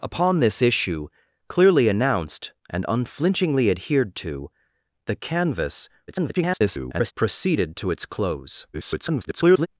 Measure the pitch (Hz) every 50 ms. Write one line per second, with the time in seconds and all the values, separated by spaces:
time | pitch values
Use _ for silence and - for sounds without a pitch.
0 | - - - - 175 185 185 170 131 110 - - 127 120 - - - 98 85 78
1 | 73 73 _ _ _ _ _ _ _ _ - 175 180 196 180 147 123 107 101 104
2 | 123 139 120 92 80 73 - - - - _ _ _ - - 90 - - 107 123
3 | 123 - - - 147 185 190 - 190 160 139 135 123 104 92 87 - - 151 139
4 | 123 98 - - - 82 73 69 71 - _ _ _ _ _ _ _ _ _ _
5 | _ - 104 _ - - 160 170 180 170 113 87 78 71 - - - - _ _
6 | _ - - - 170 127 - 185 170 175 185 - 107 98 - - 65 64 - 85
7 | - - - - 117 104 - - - 190 170 107 90 80 80 - - 92 85 -
8 | - _ - - 104 90 80 71 67 - - - - _ - 78 - - - -
9 | - - 165 120 - - - - 170 170 185 139 160 - _